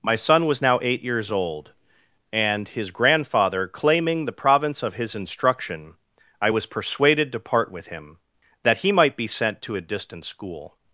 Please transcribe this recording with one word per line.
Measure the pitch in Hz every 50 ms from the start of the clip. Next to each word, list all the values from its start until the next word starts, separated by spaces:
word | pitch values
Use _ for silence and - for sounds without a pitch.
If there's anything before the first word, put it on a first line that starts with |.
| -
"My | 110 113
son | 110 - - 156 165 170
was | 156 143 123 139
now | 127 123 123
eight | 127 123 127 - -
years | 123 120 113 107 101
old, | 107 98 90 85 78 76 76 - _ _ _ _ _ _ _ _ _ _ _ _ -
and, | 110 110 107 104 104 104
his | - - 120 107 92
grandfather | 87 - 117 135 156 156 143 - - 113 98 95 95 95 95
claiming | 90 - - - 151 156 170 165 165 165 165 156
the | 120
province | 110 - - 135 139 143 147 151 143 -
of | - 107 -
his | 117 120 104 -
instruction, | 107 95 87 - - - 127 127 - - - 87 78 78 80 85 _ _ _ _ _ _ _ _ _
I | 101 107
was | 110 110 -
persuaded | - - 110 98 - - - 139 147 151 151 151 131
to | 123 110
part | _ - 127 117 113 -
with | 92 87 - -
him, | 87 80 76 73 78 _ _ _ _ _ _ _ _ _
that | _ 120 113 -
he | - 196
might | 202 180 160 143 - -
be | 117 107
sent | - - 120 110 101 _
to | - - 107
a | 95
distant | 85 80 104 98 - - - 85 82
school. | - - _ 104 95 85 76 76 80 _ _ _ _